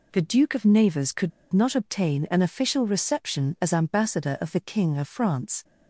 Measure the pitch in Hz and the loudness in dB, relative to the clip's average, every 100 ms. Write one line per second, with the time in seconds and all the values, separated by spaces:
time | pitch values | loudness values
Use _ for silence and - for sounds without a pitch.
0 | _ 196 160 240 294 240 208 208 214 156 | _ -4 2 2 2 2 4 6 4 2
1 | 139 - 175 _ _ 185 247 262 - - | -4 -4 -6 _ _ 0 2 0 -4 -2
2 | 170 143 151 175 180 - 262 277 220 196 | 0 0 0 0 0 -2 -2 0 0 -2
3 | - 294 - - 139 - 170 165 160 208 | -2 -4 -4 -4 -4 -2 0 0 0 0
4 | 220 170 143 135 165 180 - 220 170 143 | -2 -2 -4 -4 -4 -6 -4 -2 0 -2
5 | 143 - 226 131 208 - _ _ | -6 -2 -2 -2 -4 -10 _ _